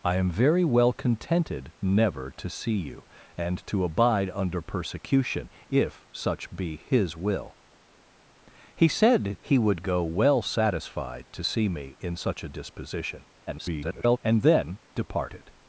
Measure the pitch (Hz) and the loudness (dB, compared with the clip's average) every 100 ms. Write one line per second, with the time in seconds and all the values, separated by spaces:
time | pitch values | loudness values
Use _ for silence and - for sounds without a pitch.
0 | 90 92 92 85 131 175 170 120 120 - | 0 2 0 2 2 4 4 4 4 2
1 | 127 113 - 170 165 71 67 _ 95 98 | 0 0 0 0 0 -4 -8 _ 2 4
2 | 110 67 65 - 90 - 117 107 76 57 | 4 0 -10 -8 -10 -6 -2 -2 -4 -10
3 | - - - - 87 90 - 101 90 80 | -18 -20 -16 -6 -4 -4 -2 -2 0 2
4 | 120 104 98 98 92 85 - 95 87 - | 4 4 0 -2 -2 -2 -4 -6 -6 -10
5 | - 135 127 - - - - 135 92 - | 0 0 2 -6 -8 -18 -2 0 0 -4
6 | _ - 107 85 - 87 87 78 - 127 | _ -6 -4 -4 -8 -6 -6 -6 0 2
7 | 90 82 98 87 55 - _ _ _ _ | 2 -2 -2 -2 -6 -16 _ _ _ _
8 | _ _ _ _ - - - - 165 - | _ _ _ _ -20 -20 -20 2 2 6
9 | 220 240 98 98 - 135 107 92 92 90 | 4 4 0 -6 2 4 4 2 0 0
10 | 82 85 127 135 - - 110 87 - - | 0 2 4 4 0 0 0 0 -6 -8
11 | 64 62 - - 85 117 107 80 69 - | -8 -10 -12 -8 -4 0 0 -2 -8 -8
12 | 90 87 - 87 78 78 - - 80 85 | -6 -4 -4 -4 -8 -10 -12 -12 -8 -6
13 | - 71 - _ - 73 - 78 78 - | -8 -12 -18 _ -10 -8 -4 -4 -4 -2
14 | 120 123 113 113 131 156 73 98 _ - | 0 2 2 4 4 4 0 -10 _ -8
15 | - 92 65 90 - - | -4 -6 -6 -12 -20 -20